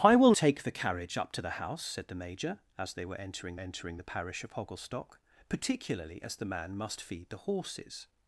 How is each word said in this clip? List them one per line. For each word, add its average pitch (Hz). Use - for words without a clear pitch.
"I 214
will 247
take 147
the 127
carriage 87
up -
to -
the 85
house," 101
said -
the 92
major, 90
as 95
they 90
were 92
entering 95
entering 90
the 87
parish 90
of -
Hogglestock; -
"particularly 92
as -
the 110
man 95
must 104
feed -
the 101
horses." -